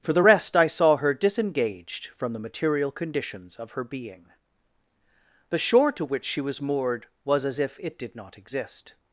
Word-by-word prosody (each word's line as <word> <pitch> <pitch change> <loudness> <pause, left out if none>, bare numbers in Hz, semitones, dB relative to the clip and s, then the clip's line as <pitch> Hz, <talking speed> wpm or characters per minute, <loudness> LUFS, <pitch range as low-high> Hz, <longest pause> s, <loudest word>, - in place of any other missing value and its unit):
For 155 - -2
the 175 +2 +4
rest, 205 -2 +7
I 165 -1 +7
saw 160 -1 +5
her 145 +1 +1
disengaged 150 - -2
from 125 -2 -6
the 115 - -9
material 145 +5 -2
conditions 135 - -7
of 115 -1 -13
her 130 - -6
being. 115 -8 -13 1.2
The 170 - -1
shore 255 - +6
to 165 - -5
which 135 -2 -5
she 150 - +1
was 140 0 -6
moored 130 -4 -3 0.2
was 140 -1 +1
as 140 +1 -2
if 140 -1 -4
it 160 -3 -9
did 120 -1 -10
not 100 -5 -17
exist. - - -8
140 Hz, 185 wpm, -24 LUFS, 120-160 Hz, 1.2 s, rest